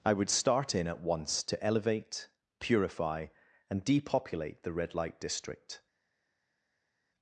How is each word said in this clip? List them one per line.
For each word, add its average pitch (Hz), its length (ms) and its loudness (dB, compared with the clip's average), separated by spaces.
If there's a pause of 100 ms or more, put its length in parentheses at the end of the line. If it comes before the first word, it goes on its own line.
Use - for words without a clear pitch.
I 110 100 6
would 98 180 2
start - 420 2
in 87 140 2
at 85 120 -4
once 82 440 -2
to - 220 -4
elevate, 107 640 0 (320)
purify, 82 640 2 (420)
and 98 140 -2
depopulate 131 800 0
the 87 100 -6
red 85 220 -2
light 82 240 -4
district. - 640 -10 (1400)